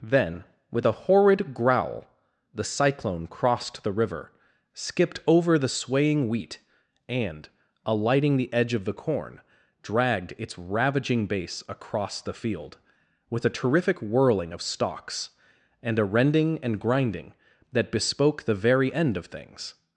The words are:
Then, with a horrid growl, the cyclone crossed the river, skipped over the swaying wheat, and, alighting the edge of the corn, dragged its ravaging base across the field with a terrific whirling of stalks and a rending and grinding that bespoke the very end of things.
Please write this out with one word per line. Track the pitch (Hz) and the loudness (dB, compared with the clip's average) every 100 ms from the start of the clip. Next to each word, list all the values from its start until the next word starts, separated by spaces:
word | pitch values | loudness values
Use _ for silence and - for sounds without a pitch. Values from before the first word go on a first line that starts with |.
Then, | 113 135 87 87 - _ _ | 2 2 2 -4 -14 _ _
with | 117 | 0
a | 113 104 | 0 0
horrid | - 196 202 196 143 | 4 6 6 4 0
growl, | 120 120 123 73 55 - _ _ _ _ | 0 2 2 0 -8 -14 _ _ _ _
the | 107 | -8
cyclone | 104 - 143 139 110 87 82 | -8 0 0 0 -4 -4 -8
crossed | - 127 120 - - | -2 0 0 -4 -6
the | 107 | -4
river, | 101 110 80 - _ _ _ _ | -2 -2 -4 -12 _ _ _ _
skipped | - - - 175 - - | -14 -8 -2 -2 0 4
over | 170 175 160 | 4 6 2
the | 131 | 2
swaying | - - 135 147 151 117 | -4 -2 0 2 2 0
wheat, | 113 - - _ _ _ _ - | -2 -6 -16 _ _ _ _ -6
and, | 123 101 78 73 _ _ _ | -4 -4 -6 -18 _ _ _
alighting | - 110 110 139 147 135 | -2 0 2 2 4 2
the | 127 | 2
edge | 120 117 | 0 0
of | 117 | 0
the | 98 | -2
corn, | - - 131 65 60 _ _ _ _ | -6 -4 -4 -6 -16 _ _ _ _
dragged | - 110 127 104 87 - | -2 0 2 0 -4 -10
its | 113 - | -10 -10
ravaging | 87 104 131 139 120 120 101 | -4 0 2 0 0 0 0
base | 101 85 - - | -2 -4 -12 -12
across | - - 110 98 - | -16 -6 -4 -4 -6
the | - | -10
field | - 117 92 - - _ _ _ _ _ | -6 -6 -6 -10 -18 _ _ _ _ _
with | 117 | -2
a | 113 | -2
terrific | - 127 156 185 185 | 0 2 2 0 -4
whirling | 107 120 131 101 85 | 0 4 4 4 0
of | 85 | -8
stalks | - - 104 78 - - - _ _ _ _ _ | -10 -4 -4 -4 -12 -12 -12 _ _ _ _ _
and | 120 113 | -2 0
a | |
rending | 101 110 139 156 156 160 | 2 4 4 4 2 -2
and | 123 107 | -4 -2
grinding | 110 131 127 87 69 _ _ _ _ | 0 0 0 -4 -12 _ _ _ _
that | 120 101 | -2 0
bespoke | 110 - - 147 147 | -2 -2 2 2 2
the | - | -2
very | 101 113 131 131 | 0 2 2 2
end | 156 160 90 | 0 0 -2
of | - | -6
things. | 78 - 50 - _ _ | -14 -16 -16 -18 _ _